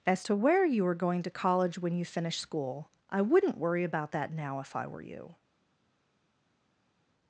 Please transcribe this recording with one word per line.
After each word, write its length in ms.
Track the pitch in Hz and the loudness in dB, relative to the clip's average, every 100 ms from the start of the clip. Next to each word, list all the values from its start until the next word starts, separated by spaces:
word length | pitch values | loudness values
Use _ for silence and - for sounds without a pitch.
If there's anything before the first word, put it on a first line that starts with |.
As 200 | - 185 | 2 0
to 120 | - | 0
where 300 | 202 254 359 | 2 4 4
you 220 | 349 226 180 | 4 2 2
are 80 | |
going 280 | 175 180 175 | 2 0 0
to 80 | 175 | -4
college 460 | - 190 180 185 175 | -2 2 4 2 0
when 160 | 175 | -2
you 120 | 175 | -2
finish 340 | 170 180 165 - | -4 -4 -4 -6
school, 500 | - 160 135 135 151 _ _ | -6 -6 -4 -8 -14 _ _
I 120 | 190 | 0
wouldn't 360 | 202 359 381 - | 4 6 4 0
worry 260 | 170 175 | 0 0
about 300 | 175 170 151 | 0 -2 -2
that 200 | 160 143 | -4 -4
now 300 | 160 143 135 | -6 -6 -8
if 160 | 131 | -6
I 140 | - 135 | -8 -8
were 140 | - | -10
you. 340 | - - - 170 _ _ _ _ _ _ _ _ _ _ _ _ _ _ _ _ _ _ | -12 -14 -16 -20 _ _ _ _ _ _ _ _ _ _ _ _ _ _ _ _ _ _